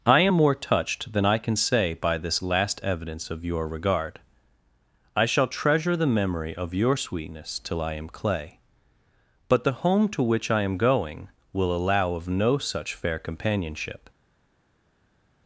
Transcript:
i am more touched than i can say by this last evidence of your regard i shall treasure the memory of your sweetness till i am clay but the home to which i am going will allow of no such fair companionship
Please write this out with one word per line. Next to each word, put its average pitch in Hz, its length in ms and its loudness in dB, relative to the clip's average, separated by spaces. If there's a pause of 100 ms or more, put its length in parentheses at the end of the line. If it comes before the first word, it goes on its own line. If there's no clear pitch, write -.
i 135 160 6
am 190 120 4
more 151 240 4
touched - 560 -2
than 104 140 2
i 104 140 4
can 113 180 -2
say 98 360 0
by 82 240 0
this 80 240 -4
last 92 420 0
evidence 80 460 -4
of 82 140 -8
your 82 240 -2
regard 80 540 -2 (920)
i 113 120 2
shall 127 240 2
treasure 160 480 0
the 151 180 2
memory 85 400 -2
of 87 180 -6
your 117 220 2
sweetness 82 640 -8
till 85 240 -4
i 80 120 -2
am 78 140 -6
clay 85 520 -4 (880)
but 123 160 4
the 131 180 -2
home 196 280 4
to 156 120 -2
which 113 300 0
i 110 100 4
am 95 160 0
going 92 520 0 (220)
will 92 240 2
allow 92 380 2
of 85 140 -6
no 107 320 2
such - 340 -6
fair 82 240 -4
companionship 82 880 -6 (1400)